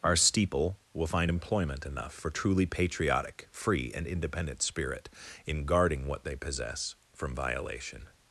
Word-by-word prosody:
Our 90 - +6
steeple 95 +1 +6
will 80 0 -1
find 85 0 +2
employment 85 -4 -1
enough 70 -2 -7
for - - -5
truly 95 -1 +3
patriotic, 90 +1 0
free, 60 0 0
and 85 +4 -4
independent 85 -4 -4
spirit, - - -1 0.4
in 75 -2 -3
guarding 80 -4 +4
what 70 -1 -4
they - - -6
possess - - -4 0.2
from 65 - -6
violation. 65 -1 -4
85 Hz, 145 wpm, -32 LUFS, 70-90 Hz, 0.4 s, Our